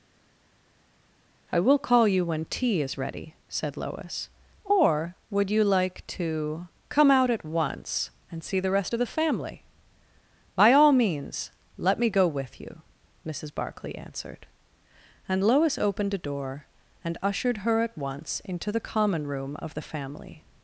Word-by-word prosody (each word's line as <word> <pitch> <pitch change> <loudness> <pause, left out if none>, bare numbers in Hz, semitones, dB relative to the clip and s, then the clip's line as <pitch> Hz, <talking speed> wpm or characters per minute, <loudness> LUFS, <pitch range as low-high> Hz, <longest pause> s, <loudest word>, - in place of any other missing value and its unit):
"I 170 - +2
will 275 +10 +5
call 245 -5 +5
you 185 -3 +3
when 160 -1 -2
tea 215 - 0
is 135 0 -5
ready," 160 +4 -6
said - - -3
Lois. - - -6 0.4
"Or 185 - +3
would 200 -1 +1
you 215 +1 +3
like 185 -2 +1
to 160 0 -4 0.2
come 295 -1 +6
out 260 -2 +6
at 225 -8 -2
once, 160 - -2 0.2
and 165 -1 -8
see 190 - 0
the 190 0 0
rest 200 +3 +1
of 235 - 0
the 245 - +1
family?" 315 +4 -2 0.9
"By 225 +4 +8
all 295 +1 +9
means! 205 - +1 0.2
let 195 +5 +1
me 235 -2 +3
go 190 -2 +4
with 140 -6 -5
you," - - -13 0.4
Missus 155 -1 -6
Barclay - - -6
answered; - - -10 0.8
and 190 +1 +1
Lois 290 +6 +4
opened 200 0 0
a - - -1
door 140 -2 -6 0.4
and 170 0 -3
ushered 215 +4 0
her 225 +2 +2
at 230 -4 -2
once 140 +1 -4
into 190 +2 -4
the 230 - 0
common 205 -9 0
room 140 0 -5
of 160 -2 -8
the 150 - -5
family. 145 -1 -9
190 Hz, 155 wpm, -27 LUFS, 155-230 Hz, 0.9 s, all